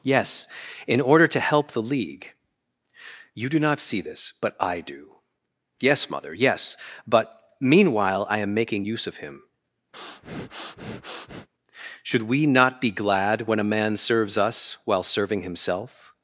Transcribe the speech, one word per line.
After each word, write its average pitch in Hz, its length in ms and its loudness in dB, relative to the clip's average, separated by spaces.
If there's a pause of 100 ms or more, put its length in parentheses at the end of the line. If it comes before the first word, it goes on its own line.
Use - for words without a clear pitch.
"Yes, 131 440 0 (400)
in 123 140 2
order 151 260 6
to - 120 -2
help 147 320 0
the 117 100 -2
League. 107 520 -6 (1000)
You 113 160 -6
do 156 100 2
not 147 200 2
see - 220 -2
this, - 400 -10
but - 180 -2
I 90 220 0
do." 71 340 -16 (640)
"Yes, 135 300 2
mother, 80 240 -8
yes; 107 440 0 (300)
but - 520 0
meanwhile 113 680 4
I 104 100 0
am 101 140 -2
making 107 320 -2
use 107 240 -4
of 92 100 -10
him. 71 260 -14 (2500)
Should 113 200 0
we 135 240 2
not 127 340 4
be 117 100 2
glad 104 560 0
when 110 120 2
a 104 60 0
man 107 320 0
serves 110 400 0
us 107 480 -2
while 95 180 2
serving 101 400 0
himself?" 90 680 -6 (100)